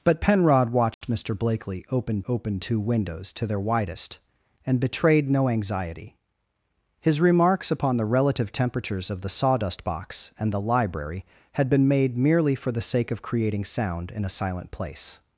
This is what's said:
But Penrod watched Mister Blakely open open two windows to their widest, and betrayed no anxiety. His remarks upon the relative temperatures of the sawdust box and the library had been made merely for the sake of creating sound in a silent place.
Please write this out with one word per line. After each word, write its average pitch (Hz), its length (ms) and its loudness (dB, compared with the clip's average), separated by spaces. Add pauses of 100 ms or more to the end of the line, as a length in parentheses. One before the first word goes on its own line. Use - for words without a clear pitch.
But 165 180 4
Penrod 151 500 4
watched 117 360 0
Mister 113 280 -2
Blakely 107 560 -2
open 113 360 0
open 110 320 -2
two 110 200 -2
windows 101 540 -2
to - 140 -4
their 104 120 -2
widest, 101 600 -4 (460)
and 131 140 0
betrayed 147 500 2
no 135 200 2
anxiety. 95 680 -4 (840)
His 151 200 2
remarks 175 500 4
upon 135 260 0
the 113 80 0
relative 127 480 2
temperatures 107 580 -4
of 95 100 -6
the 92 80 -6
sawdust 123 540 0
box - 560 -6
and 107 140 0
the 101 80 -2
library 95 640 -2 (280)
had 139 160 0
been 135 180 4
made 135 300 2
merely 151 380 4
for 127 160 -4
the 113 100 -4
sake 120 300 0
of 110 120 -6
creating 107 420 -2
sound 90 460 -2
in 104 140 -4
a 92 100 -2
silent 92 360 -4
place. - 480 -8 (200)